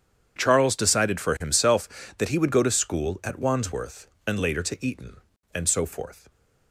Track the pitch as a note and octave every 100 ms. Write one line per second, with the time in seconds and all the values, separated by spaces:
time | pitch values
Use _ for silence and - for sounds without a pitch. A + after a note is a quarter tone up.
0 | _ _ _ - - C3 C3+ - G2+ -
1 | G#2+ F#2 - D2+ D#2 - A#2 A2+ - -
2 | - - G2+ D#3+ D#3 G2+ A#2+ - - E2
3 | D#2 F#2 - - C3 C3 G2+ C2+ B1 -
4 | - _ - G#2 F2+ D#2 F2 - C3 -
5 | A#1+ - _ _ _ F2 E2 - D#2+ -
6 | - - - _ _ _ _